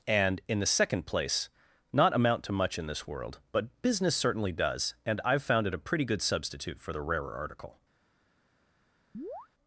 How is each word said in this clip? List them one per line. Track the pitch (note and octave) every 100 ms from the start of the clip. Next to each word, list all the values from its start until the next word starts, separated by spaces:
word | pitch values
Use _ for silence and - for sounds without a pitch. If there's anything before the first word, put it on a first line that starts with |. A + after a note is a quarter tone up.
| -
And, | G#2+ F#2+ F#2+ -
in | G#2
the |
second | G2 - G#3 G2
place, | - F2 C#2 - - _ _ _ _
not | C3 F3
amount | B2 A#2+ A#2
to | -
much | G2 F#2 -
in | D#2
this | D2 -
world, | C#2+ A1+ - _
but | A2 A2+ _
business | B3+ G#3 F#3
certainly | - B2+ A2 G2+
does, | D#2 D2+ B1+ - -
and | - G#2
I've | - C#3
found | - A#2 G2+
it |
a | F2
pretty | - E3
good | B2+ F2
substitute | - F2 - C#2+ - D#2
for | -
the | D#2
rarer | D2 D#2+ C#2 A#1
article. | D2+ - - - _ _ _ _ _ _ _ _ _ _ _ _ _ G#3+ F4 E5 C6+ _